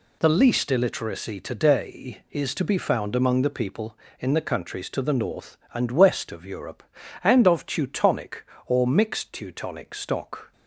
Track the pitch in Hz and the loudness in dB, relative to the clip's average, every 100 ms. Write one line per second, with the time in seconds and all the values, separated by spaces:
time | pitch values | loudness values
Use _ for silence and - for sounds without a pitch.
0 | _ _ 160 160 262 - - 127 120 - | _ _ 2 6 4 4 0 0 0 -2
1 | 110 95 - 101 - 110 151 127 87 - | -6 -6 -8 -10 -8 2 4 4 0 -10
2 | 131 - _ 147 139 - 165 196 - 120 | -12 -12 _ -6 -4 -4 0 0 2 0
3 | 104 123 127 127 139 - 101 - 110 _ | 0 2 2 2 0 -2 -4 -4 -10 _
4 | - _ 127 151 - 117 87 98 - - | -20 _ 0 0 0 -4 -2 -10 -6 -4
5 | 127 135 98 82 - - _ 120 120 127 | -2 0 -2 -6 -12 -20 _ -4 -2 6
6 | 190 - - 85 90 90 76 - - - | 6 6 -10 -12 -10 -8 -10 -14 -20 -20
7 | - - 185 254 185 170 - - 131 - | -20 -2 4 6 6 4 -2 -4 -4 2
8 | 196 92 - - - - - 127 123 156 | 2 2 -6 -16 -16 -20 -2 0 4 2
9 | 220 - - - 98 - 98 80 - - | 0 -4 -10 -12 -12 -8 -10 -10 -12 -14
10 | - 104 - - - _ | -4 -4 -4 -16 -16 _